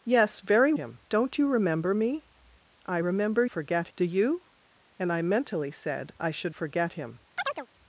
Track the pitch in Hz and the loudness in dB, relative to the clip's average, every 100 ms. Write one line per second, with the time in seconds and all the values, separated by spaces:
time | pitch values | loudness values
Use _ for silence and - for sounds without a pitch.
0 | 233 240 214 - 190 214 277 302 123 120 | 4 4 4 0 2 4 6 2 -4 -12
1 | _ 214 262 - 285 247 185 160 175 208 | _ 0 2 0 2 2 2 2 0 0
2 | 226 302 _ _ _ _ _ _ - 175 | 0 -2 _ _ _ _ _ _ -4 -2
3 | 175 196 208 220 247 170 147 170 170 - | 0 0 2 2 0 -2 -2 -2 -2 -2
4 | 180 185 233 349 _ _ _ _ _ - | 0 2 0 0 _ _ _ _ _ -6
5 | 180 170 170 208 277 170 143 - 156 135 | -2 0 0 0 0 -4 -6 -6 -6 -6
6 | 135 - 160 156 175 - 156 170 170 - | -8 -6 -6 -4 -8 -6 -4 -2 -4 -4
7 | 123 120 _ - 659 571 254 _ | -12 -14 _ -8 -6 -8 -12 _